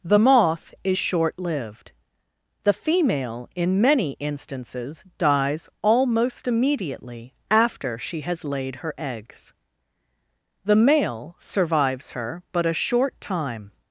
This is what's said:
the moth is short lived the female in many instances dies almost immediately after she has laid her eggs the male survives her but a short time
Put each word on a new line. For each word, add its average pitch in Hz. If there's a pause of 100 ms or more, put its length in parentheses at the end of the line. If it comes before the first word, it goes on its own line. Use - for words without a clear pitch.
the 202
moth 214
is 185
short 165
lived 143 (720)
the 202
female 143
in 185
many 233
instances 139 (140)
dies 143 (100)
almost 240
immediately 190 (160)
after 214
she 156
has 165
laid 135
her 160
eggs 123 (1080)
the 208
male 190
survives 151
her 131 (100)
but 170
a 165
short -
time 120 (200)